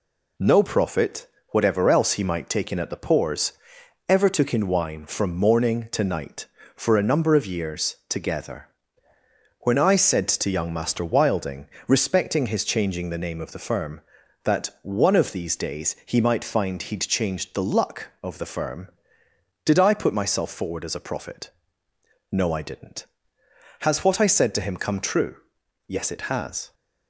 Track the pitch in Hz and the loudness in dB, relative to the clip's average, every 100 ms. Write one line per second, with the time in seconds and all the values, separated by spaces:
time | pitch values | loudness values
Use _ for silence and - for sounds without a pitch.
0 | _ _ _ _ 98 180 196 107 85 - | _ _ _ _ 4 6 4 2 2 0
1 | 104 - - _ _ 107 101 92 98 160 | 0 -4 -18 _ _ 2 2 4 4 4
2 | 110 - 95 85 - 110 95 90 85 - | 2 -2 -2 -2 -2 -4 -2 -4 -4 -8
3 | - 156 82 76 - _ _ - - _ | 0 2 2 -2 -6 _ _ -20 -20 _
4 | - 190 190 - 139 117 98 90 82 78 | 0 4 4 2 0 0 0 0 -2 -8
5 | 76 - 98 87 101 117 120 117 113 - | -10 -2 -2 2 4 4 2 -2 -4 -4
6 | 98 82 71 - - _ - - - 107 | -2 -2 -6 -14 -18 _ -20 -6 2 2
7 | 104 151 156 151 107 87 80 76 - - | 4 2 4 2 2 -6 -6 -4 -6 -8
8 | _ 101 87 78 69 65 - _ _ _ | _ -6 -4 -4 -6 -16 -16 _ _ _
9 | _ _ _ _ _ _ 123 127 170 196 | _ _ _ _ _ _ 0 4 4 4
10 | - 117 95 - 101 90 85 82 80 - | 2 2 0 -2 0 -2 -2 -4 -4 -6
11 | 85 127 151 95 71 69 - - - 131 | 0 2 2 0 -4 -10 -16 -16 2 2
12 | - 185 - 160 120 107 - 113 101 87 | 4 0 0 -2 0 -2 -2 0 0 -2
13 | 87 85 87 82 80 82 - 110 78 78 | -4 -4 -4 -6 -8 -12 -4 -4 -4 -10
14 | _ _ _ _ - 101 - _ - 98 | _ _ _ _ -2 -2 -2 _ -6 2
15 | 165 196 - 95 85 - 82 76 78 - | 4 4 2 -4 -6 -4 -4 -4 -6 -8
16 | - 120 117 117 - 113 95 92 - 101 | 0 2 2 0 0 -2 -2 -4 -6 -6
17 | - - 107 92 - - 95 202 - - | -4 -2 -2 -4 -6 -4 0 0 -2 -8
18 | - _ 95 - 82 - 69 69 95 _ | -16 _ -10 -8 -8 -6 -6 -8 -14 _
19 | _ _ _ _ _ _ - 151 190 208 | _ _ _ _ _ _ 2 4 4 4
20 | - 104 98 - 80 - 90 82 80 85 | 2 2 2 -2 -4 -6 -6 -6 -6 -8
21 | - 78 - - - _ _ _ _ _ | -6 -8 -8 -14 -18 _ _ _ _ _
22 | _ _ _ 95 90 78 76 65 - - | _ _ _ 0 0 0 -6 -12 -14 -18
23 | - _ _ _ _ _ - _ 156 147 | -18 _ _ _ _ _ -20 _ -2 2
24 | 190 185 208 - 123 107 95 92 - 98 | 2 4 2 4 2 2 -4 -4 -4 -4
25 | - 170 78 - _ _ _ _ - 95 | -2 -2 -2 -6 _ _ _ _ -8 -6
26 | - - - 131 73 - - _ _ _ | -6 -8 -4 -4 -4 -10 -14 _ _ _